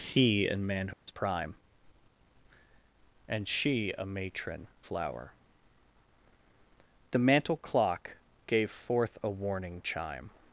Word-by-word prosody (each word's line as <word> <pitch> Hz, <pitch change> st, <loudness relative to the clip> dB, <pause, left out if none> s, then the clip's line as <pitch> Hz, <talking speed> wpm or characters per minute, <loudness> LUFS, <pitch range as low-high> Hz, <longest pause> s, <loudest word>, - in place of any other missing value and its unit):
He 110 Hz, -7 st, +6 dB
in 100 Hz, 0 st, -1 dB
manhood's 95 Hz, -1 st, -4 dB
prime -, -, -3 dB, 1.7 s
And 105 Hz, -3 st, -3 dB
she 120 Hz, -9 st, +3 dB
a 95 Hz, -, -4 dB
matron 95 Hz, -2 st, -6 dB
flower. -, -, -6 dB, 1.8 s
The 130 Hz, -, +3 dB
mantel 145 Hz, +6 st, +6 dB
clock -, -, +1 dB, 0.4 s
gave 110 Hz, -2 st, +3 dB
forth 120 Hz, -2 st, -1 dB
a 110 Hz, -, 0 dB
warning 95 Hz, -3 st, -5 dB
chime. -, -, -4 dB
100 Hz, 95 wpm, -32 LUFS, 95-120 Hz, 1.8 s, He